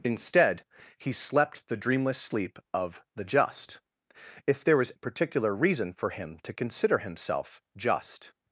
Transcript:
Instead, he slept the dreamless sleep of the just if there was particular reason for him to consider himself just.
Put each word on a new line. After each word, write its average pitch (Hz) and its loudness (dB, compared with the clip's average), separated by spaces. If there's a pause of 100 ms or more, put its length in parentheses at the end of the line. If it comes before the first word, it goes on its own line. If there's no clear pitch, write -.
Instead, 117 4 (320)
he - -6
slept - 0
the 117 -4
dreamless 131 0
sleep - -4 (160)
of 90 -4 (120)
the 104 -8
just - 0 (640)
if 135 2
there 160 6
was 127 2
particular 117 -2
reason 117 0
for 101 -4
him 82 -10
to - -10
consider 127 0
himself 80 -4 (160)
just. - -4 (160)